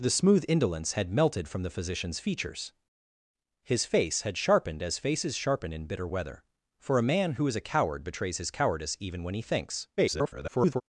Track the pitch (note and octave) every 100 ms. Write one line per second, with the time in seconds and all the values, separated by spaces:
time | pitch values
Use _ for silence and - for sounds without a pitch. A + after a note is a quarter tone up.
0 | B2 - F#3+ G3+ - E3 A2 D#2+ E2 -
1 | F2+ G#2+ D#3+ - E2 F#2 F2+ - F2 F2+
2 | F2+ E2 - F3 D2+ - - _ _ _
3 | _ _ _ _ _ _ - B2 - G#3
4 | E2+ - G#2+ F2+ - G3 - D#2 F2 -
5 | C3+ D3+ E3 - C#3 C#3 E2+ D#2+ D#2 G2
6 | F2+ F#2 D2+ - _ _ _ _ - C3
7 | A#2 F3+ F3+ A#2 C#3+ G#2+ - D#3 F#2+ C#2+
8 | D#2+ - F#2+ - E2+ - C3+ E2 D#2 -
9 | G2 F2+ F2 G#2 - D3 - - - -
10 | E3 - - - A#2 B2+ E3 B2+ _